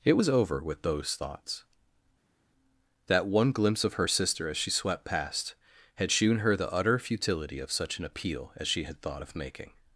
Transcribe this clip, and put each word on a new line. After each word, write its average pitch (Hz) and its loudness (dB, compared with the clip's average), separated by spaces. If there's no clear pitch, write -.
It 156 6
was 190 4
over 104 2
with 78 -6
those 76 -2
thoughts. - -8
That 92 4
one 110 4
glimpse 107 2
of 107 0
her - 0
sister - 0
as 76 -4
she - -4
swept - -2
past, - -4
had 95 0
shewn 110 4
her 104 2
the 95 -4
utter 101 2
futility 78 -4
of 67 -10
such - -4
an 85 -6
appeal 71 -6
as 80 -8
she 82 -2
had 76 -12
thought 73 -6
of - -14
making. - -10